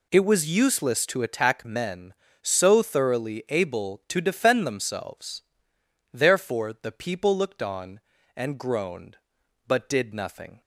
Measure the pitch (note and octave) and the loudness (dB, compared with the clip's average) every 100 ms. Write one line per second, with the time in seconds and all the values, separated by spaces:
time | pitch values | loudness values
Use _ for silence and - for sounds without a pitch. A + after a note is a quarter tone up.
0 | _ F#3 G3 G#3 D3+ F3+ C4 - C3 A2+ | _ 2 6 2 2 2 2 2 -2 -2
1 | - C3 A#2 - B2+ - A#2 A2 A2+ F2+ | -4 -4 -6 0 0 0 -6 -6 -6 -8
2 | F2+ _ _ _ - - F#3 A3 G#3+ C#3+ | -16 _ _ _ -2 2 6 6 4 0
3 | C3 B2 A2+ A2 - E3 F3 A#2 G2 G2 | 0 0 -4 -10 -4 -2 0 -2 -6 -10
4 | _ F3 F3 - A3+ A#3+ D3+ G2+ - F#2+ | _ -4 -4 2 2 4 0 -4 -6 -8
5 | - - - - _ _ _ _ _ _ | -10 -14 -14 -14 _ _ _ _ _ _
6 | _ B2 D#3 F#3+ - A#2 A2 A2+ A2+ - | _ 2 4 4 0 -4 -4 -6 -10 -8
7 | F3+ F3+ G3+ F#3+ F#3+ - G#2 F#2+ F#2 G2+ | -8 0 0 0 -2 -4 -6 -6 -10 -18
8 | _ _ _ - C3+ C3+ B2+ A#2 F#2+ F2 | _ _ _ -8 -8 -6 -2 -2 -2 -10
9 | F2+ _ _ _ _ _ _ B2+ _ C#3 | -16 _ _ _ _ _ _ 0 _ -2
10 | A2+ G#2 F#2+ - F2 G2+ | -2 -6 -10 -10 -18 -18